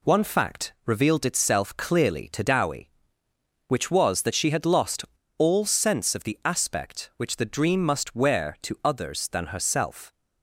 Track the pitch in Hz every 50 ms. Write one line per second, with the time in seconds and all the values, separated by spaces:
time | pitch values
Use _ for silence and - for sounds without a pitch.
0 | _ 147 170 208 208 - - - 117 - - - - - _ _ _ - 113 104
1 | 139 151 160 147 - 127 - - - - 107 101 98 - - - - - 170 175
2 | 147 104 82 71 - - - - 104 131 135 127 101 82 69 58 50 _ _ _
3 | _ _ _ _ _ _ _ _ _ _ _ _ _ _ 127 120 - - 165 190
4 | 160 107 92 - - 117 - - - 156 147 165 151 165 180 156 113 - - -
5 | - _ _ _ _ _ _ - 156 165 180 202 214 202 - - - 220 190 113
6 | - - - 101 - 113 - _ _ 165 180 - - - - 82 65 - - -
7 | - - _ _ 120 - - - 120 104 - 143 151 165 185 190 180 151 143 -
8 | - - - 113 131 143 127 90 76 73 76 _ - - 110 _ - 143 147 117
9 | 87 69 76 - - - - 90 85 82 95 90 - - - 147 104 73 - -
10 | - - _ _ _ _ _ _